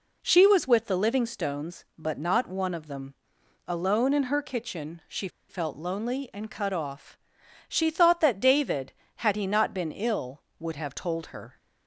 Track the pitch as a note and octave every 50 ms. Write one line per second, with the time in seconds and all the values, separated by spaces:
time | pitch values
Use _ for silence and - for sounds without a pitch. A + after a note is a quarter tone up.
0 | _ _ _ _ _ - - F4 F#4+ G4+ G4+ F4 - B3+ B3 A3+ - - F#3+ F3+
1 | G3+ A3+ A3+ C4 A#3+ A3+ - - F3+ C#3+ C#3+ C#3+ D3 E3+ F3 - - _ _ -
2 | D#3 D#3+ C#3+ C3 D#3 F3 F#3 A#3 - G#3 F#3 F#3+ F#3+ F3+ F3+ E3 D#3 D3 C#3+ C#3
3 | C3+ C3+ C3+ _ _ _ _ _ _ _ _ _ _ - F3 E3+ F3 F#3+ G3+ A3
4 | B3 C4+ C#4+ D4 C4+ B3 C#4 D4 C#4+ - - A#3+ - - - E3+ D3 D3+ E3+ E3
5 | _ _ - - G#3 F3 _ _ _ _ - F#3+ E3 D#3 - C3 D#3+ F3+ F#3+ G#3
6 | A3 A#3+ B3+ C4+ C#4 - - G3+ G#3+ G#3 - - G#3 G3 G3 E3+ D3+ C#3 C#3 C#3+
7 | - - - _ _ _ _ _ _ - - - - _ - - D#4+ D#4+ D#4 -
8 | F4 E4+ F4 E4+ E4+ C#4 G#3 G3 G#3+ C4 C#4 D4 C#4 G3 D#3+ C#3 C3 - _ _
9 | _ _ _ - - A3 G3 G#3 G3+ F#3+ G3+ G#3+ G#3+ - F3 F#3+ E3+ D#3+ - -
10 | G3+ A#3+ A3 D#3+ C3 B2+ C#3 - _ _ _ _ D#3+ E3 D#3 C#3 D#3 C#3 C3 -
11 | - F3+ E3 E3 D#3+ - - A2 G2+ A#2+ - _ _ _ _ _ _